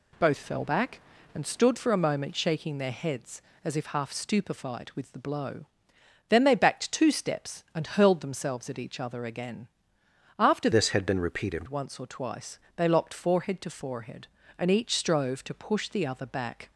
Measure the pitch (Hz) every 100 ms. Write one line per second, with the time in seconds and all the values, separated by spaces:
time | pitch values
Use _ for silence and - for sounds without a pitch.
0 | _ _ 165 139 - 135 127 160 254 -
1 | - - - - 143 - 240 233 247 196
2 | 156 143 143 - 180 156 160 139 131 123
3 | 165 127 - - _ _ - 147 - 147
4 | 139 - - 208 - - 135 120 - -
5 | 131 131 139 147 127 113 - _ _ _
6 | _ _ _ 226 277 214 170 - - -
7 | 311 - - - - - _ 160 147 -
8 | 202 175 139 131 147 123 - 127 120 -
9 | 123 123 120 117 123 107 123 _ _ _
10 | _ _ _ - 233 330 254 113 - 104
11 | 92 95 85 - 101 82 92 139 135 -
12 | 127 - 123 107 - - _ - 170 165
13 | - - 175 180 190 185 170 - 135 120
14 | 107 - - _ - - 180 202 240 -
15 | - 156 131 131 - - - 208 - 214
16 | 147 131 127 135 120 - -